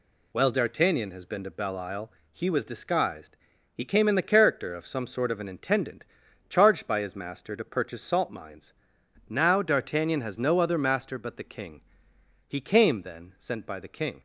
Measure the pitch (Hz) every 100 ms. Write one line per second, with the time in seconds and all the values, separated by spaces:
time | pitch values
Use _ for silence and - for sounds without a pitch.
0 | _ _ _ 117 131 120 117 - 180 151
1 | 101 92 90 101 95 82 101 95 90 98
2 | 113 _ _ - 180 156 110 120 - 170
3 | 110 78 - _ _ _ _ - 156 208
4 | 214 196 - 214 202 - 92 87 - 131
5 | 123 - 123 104 101 92 - 208 143 85
6 | - _ _ _ _ - 208 185 - 107
7 | 101 98 90 90 - 101 - - 117 113
8 | - 175 - 101 78 76 - _ _ _
9 | _ - - 113 170 190 160 139 - 151
10 | 160 156 113 95 135 175 170 170 135 135
11 | - 131 113 - - - 92 76 _ _
12 | _ _ _ _ _ 139 - 214 208 110
13 | 92 82 87 _ - 113 - 95 87 -
14 | 151 -